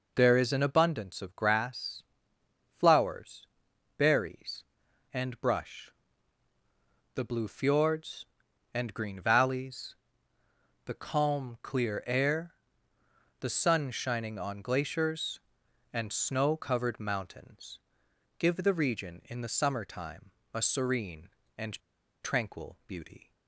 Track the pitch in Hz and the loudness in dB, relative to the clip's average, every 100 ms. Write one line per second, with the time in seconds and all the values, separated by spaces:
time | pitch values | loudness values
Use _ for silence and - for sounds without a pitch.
0 | _ - 123 123 123 135 139 160 170 131 | _ 4 6 6 4 0 2 4 4 0
1 | 95 - 92 - 107 110 123 - - - | -8 -10 -12 0 2 2 0 -8 -12 -12
2 | _ _ _ _ _ _ _ _ 170 151 | _ _ _ _ _ _ _ _ 8 8
3 | 98 - - - - _ _ _ _ - | 6 -4 -14 -20 -20 _ _ _ _ 2
4 | 147 139 87 - - - _ _ _ _ | 4 4 0 -10 -16 -16 _ _ _ _
5 | _ 127 131 120 127 95 - - - _ | _ -6 -4 -2 0 0 -2 -16 -18 _
6 | _ _ _ _ _ _ _ _ _ _ | _ _ _ _ _ _ _ _ _ _
7 | _ - 123 117 107 - 135 147 156 160 | _ -6 -4 -2 -4 -2 2 4 2 0
8 | - - - _ _ _ _ 120 120 - | -6 -16 -18 _ _ _ _ -6 -4 -4
9 | 104 95 98 117 131 131 131 - - - | -6 -2 4 4 4 0 -8 -12 -14 -18
10 | _ _ _ _ _ _ _ _ - - | _ _ _ _ _ _ _ _ -10 -10
11 | - 151 147 143 127 117 - 131 117 104 | -2 2 2 2 -4 -12 -4 0 0 -2
12 | - 127 139 156 170 _ _ _ _ _ | 0 2 2 0 -6 _ _ _ _ _
13 | _ _ _ _ 123 - 175 165 139 - | _ _ _ _ -2 0 2 2 0 -4
14 | 135 117 113 107 92 101 98 131 147 - | -2 -2 -4 -4 -6 -6 0 0 0 -2
15 | 160 160 - - _ _ _ _ _ 120 | -2 -2 -8 -8 _ _ _ _ _ -6
16 | 110 - - 131 143 160 - 123 120 117 | -4 -4 -2 2 0 0 -2 0 0 -4
17 | 104 101 92 - - - - - _ _ | -4 -4 -4 -14 -20 -20 -18 -18 _ _
18 | _ _ _ _ 165 175 185 180 143 113 | _ _ _ _ 0 2 0 2 0 0
19 | 92 85 - 120 120 - 147 131 101 - | -6 -12 -10 -8 -4 0 0 0 -6 -8
20 | 82 82 - _ _ 113 - - 127 127 | -8 -10 -18 _ _ -2 0 0 0 0
21 | 95 78 78 _ _ - 113 - _ _ | -2 -12 -16 _ _ -10 -8 -8 _ _
22 | _ _ - 131 110 - 76 - _ 90 | _ _ -2 -2 -2 -8 -12 -12 _ -10
23 | 78 - _ _ | -8 -16 _ _